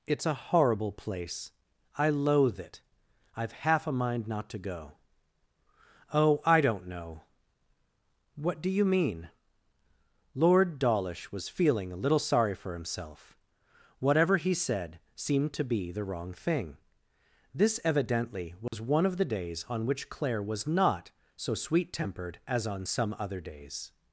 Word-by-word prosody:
'It's 150 +1 -1
a 150 -6 -2
horrible 115 - +4
place. 90 -4 -7 0.4
I 150 +1 +3
loathe 145 -3 +3
it. - - -13 0.5
I've 115 0 -4
half 160 +5 +2
a 155 - -2
mind 120 -3 -1
not 105 -1 -5
to 105 - -7
go.' 85 -6 -8 1.2
'Oh, 150 -1 +5
I 165 0 +8
don't 110 - +1
know.' 85 -3 -10 1.1
'What 160 +2 -3
do 185 - -1
you 195 +2 +3
mean?' 165 - +1 1.0
Lord 175 +1 +5
Dawlish 105 -9 0
was 100 -3 -6
feeling 115 - +2
a 90 +1 -9
little 150 +3 +4
sorry 115 -9 +2
for 90 0 -9
himself. 85 -2 -9 0.6
Whatever 160 +8 +5
he 185 0 +1
said 90 - -2 0.2
seemed 145 +1 0
to 150 - -1
be 110 -9 -2
the 105 +2 -5
wrong 90 -2 -7
thing. 95 - -3 0.8
This 220 +10 +3
evidently 120 - 0
was 115 -2 -7
one 150 +9 +3
of 185 -2 0
the 195 - +3
days 85 - -4
on 115 -2 -3
which 140 +2 -2
Claire 120 -8 -2
was 105 +1 -4
not 155 - +2 0.2
so - - -3
sweet 170 +2 0
tempered 90 -3 -6
as 120 -3 -1
on 100 -3 -5
some 110 +3 -1
other 100 -3 -5
days. 70 -3 -10
120 Hz, 150 wpm, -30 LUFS, 95-150 Hz, 1.2 s, I